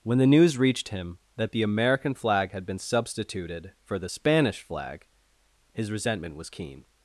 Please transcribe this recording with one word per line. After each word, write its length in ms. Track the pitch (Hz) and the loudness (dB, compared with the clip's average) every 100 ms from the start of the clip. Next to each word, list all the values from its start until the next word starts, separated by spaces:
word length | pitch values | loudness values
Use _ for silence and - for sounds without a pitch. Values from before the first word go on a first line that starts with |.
When 140 | 110 123 | 2 4
the 80 | |
news 320 | 131 147 170 127 | 8 8 8 6
reached 320 | 131 123 - | 2 2 -6
him 300 | 95 87 87 _ - | -8 -8 -12 _ -6
that 140 | 110 | -4
the 100 | 113 | 0
American 540 | 107 104 120 135 147 | 0 2 2 2 -2
flag 380 | 127 113 101 95 | -2 0 2 0
had 120 | 98 | -6
been 140 | 92 95 | -8 -8
substituted 920 | - 120 117 - 104 95 85 85 92 _ | -2 -2 -2 -8 -8 -8 -8 -10 -12 _
for 160 | _ 98 | _ -6
the 100 | 90 | -6
Spanish 540 | - 147 156 127 - | -4 2 4 4 0
flag, 440 | - 80 65 71 _ _ _ _ _ _ _ | -8 -8 -8 -12 _ _ _ _ _ _ _
his 180 | - 107 | -8 -4
resentment 460 | 107 117 107 82 73 | -2 -2 -4 -6 -12
was 140 | - | -14
keen. 380 | - - 67 _ _ | -12 -12 -14 _ _